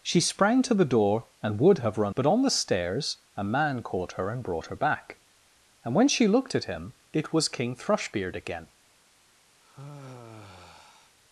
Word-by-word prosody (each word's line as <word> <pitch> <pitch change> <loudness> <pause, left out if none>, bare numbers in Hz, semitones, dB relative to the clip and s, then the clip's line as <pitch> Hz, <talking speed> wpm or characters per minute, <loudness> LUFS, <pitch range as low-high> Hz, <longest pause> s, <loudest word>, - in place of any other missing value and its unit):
She 175 - +3
sprang 205 - +3
to 245 - +1
the 195 -5 +5
door 110 - +1 0.2
and 105 -1 -3
would 195 +7 +7
have 110 -5 -3
run 100 -2 -1
but 130 - -1
on 210 - +4
the 265 - +2
stairs 115 - -1 0.2
a 105 - -6
man 125 +4 -1
caught 90 -2 -6
her 95 +1 -5
and 120 +4 -7
brought 80 -8 -6
her - - -11
back; - - -3 0.6
and 115 - -5
when 240 - +6
she 255 -6 +4
looked 255 +6 +1
at - - -2
him - - -11 0.2
it 155 -1 -4
was 160 -1 +3
King 125 +1 -5
Thrushbeard 115 - -3
again. - - -10
135 Hz, 170 wpm, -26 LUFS, -, 0.6 s, would